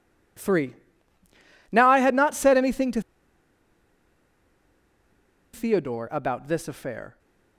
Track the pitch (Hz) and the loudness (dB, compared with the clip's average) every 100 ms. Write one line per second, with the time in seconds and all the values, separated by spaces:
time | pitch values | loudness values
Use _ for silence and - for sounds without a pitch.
0 | _ _ _ - - 185 131 - _ _ | _ _ _ -12 -2 -2 -2 -12 _ _
1 | _ _ _ _ _ _ _ 208 254 269 | _ _ _ _ _ _ _ 4 6 6
2 | 254 262 294 - 277 262 262 233 262 226 | 4 2 0 2 4 4 2 -2 -2 -4
3 | - _ _ _ _ _ _ _ _ _ | -8 _ _ _ _ _ _ _ _ _
4 | _ _ _ _ _ _ _ _ _ _ | _ _ _ _ _ _ _ _ _ _
5 | _ _ _ _ _ - 226 202 139 117 | _ _ _ _ _ -8 -2 -2 -2 -10
6 | 113 151 135 123 135 160 160 135 139 110 | -8 -6 -6 -6 -6 -6 -6 -12 -12 -12
7 | 104 _ _ _ _ | -16 _ _ _ _